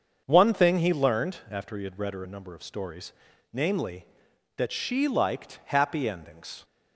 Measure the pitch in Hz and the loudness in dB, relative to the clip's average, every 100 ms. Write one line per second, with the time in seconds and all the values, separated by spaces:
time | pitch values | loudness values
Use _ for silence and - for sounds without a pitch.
0 | _ _ - 160 220 208 175 180 170 156 | _ _ 6 8 8 6 4 4 2 4
1 | 135 110 156 185 107 101 - 104 98 92 | 2 2 -2 -6 -8 -8 -6 -6 -6 -4
2 | 101 98 92 98 92 82 - 107 95 82 | -6 -4 -10 -10 -12 -14 -10 -8 -8 -10
3 | - _ _ _ _ 120 160 202 104 90 | -16 _ _ _ _ -4 -2 -2 -4 -8
4 | - _ _ _ _ - 123 - - 247 | -16 _ _ _ _ -4 -4 -4 -4 -2
5 | 285 190 95 107 - - - 139 143 151 | 0 2 2 0 -10 -20 0 2 2 0
6 | 123 90 76 78 - - - _ _ | -4 -4 -12 -18 -16 -18 -20 _ _